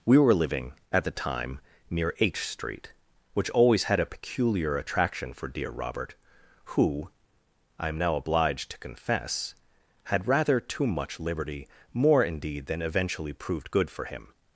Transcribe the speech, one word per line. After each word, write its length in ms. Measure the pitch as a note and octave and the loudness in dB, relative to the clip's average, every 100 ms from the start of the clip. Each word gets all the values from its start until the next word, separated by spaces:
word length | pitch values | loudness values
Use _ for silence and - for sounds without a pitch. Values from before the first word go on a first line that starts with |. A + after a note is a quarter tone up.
We 140 | - C3+ | 8 8
were 160 | C3+ | 8
living 400 | F#2+ D#2 C#2+ B1+ - _ | 6 2 -2 -6 -14 _
at 120 | F#2 | 0
the 80 | F2 | 0
time 500 | - D#2 B1+ B1 C2+ _ _ _ | -4 -4 -4 -6 -8 _ _ _
near 240 | E2+ E2 - | -2 -2 0
H 200 | G#2 - | 0 0
Street, 520 | - - A#1 G1+ - - _ _ _ | -10 -8 -10 -10 -16 -20 _ _ _
which 160 | - - | -4 0
always 320 | A#2+ A#2+ G#2+ | 4 6 6
had 160 | - G2 | 2 0
a 60 | E2 | 0
peculiar 680 | - - - A#2+ G2 D2+ | -6 -10 -2 0 0 0
attraction 560 | C#2+ - - F2 - B1+ | -2 -2 0 0 -2 -10
for 160 | - C2+ | -10 -8
dear 220 | D2 B1 | -6 -6
Robert, 460 | A#1 B1 A#1+ C2 - _ _ _ _ | -6 -8 -6 -10 -12 _ _ _ _
who, 460 | - - F#2 C#2+ D#2 _ _ _ _ _ _ - | -4 2 2 2 -8 _ _ _ _ _ _ -6
I 100 | E2 | -6
am 120 | D#2 | 0
now 160 | E2+ | 0
obliged 560 | D2+ D2+ D#2+ D#2 C#2 - | 0 2 2 2 -2 -10
to 80 | - | -12
confess, 760 | - A#1 - A#2 - - - - _ _ _ _ | -14 -10 -4 -4 -2 -8 -8 -14 _ _ _ _
had 220 | - G2 A2 | -4 -2 2
rather 320 | C#3 D3+ B2+ | 2 2 0
too 280 | - - C3 | -2 -2 0
much 320 | D#2+ C#2+ - | 0 -4 -6
liberty 480 | E2 D#2+ D2 C#2+ - - _ | -4 -4 -6 -8 -12 -20 _
more, 300 | A#2 D3 C#3+ | 0 4 4
indeed, 420 | E2+ D#2+ D2+ D2 | 2 -2 -6 -6
than 160 | C#2 E2 | -6 -4
eventually 520 | E2 F2+ F#2 - D2+ | -2 0 -2 -4 -8
proved 360 | D2 - E2 - | -8 -6 -6 0
good 220 | G2 F2 | 0 0
for 140 | - | -4
him. 280 | B1+ B1+ G#1 _ _ | -10 -10 -16 _ _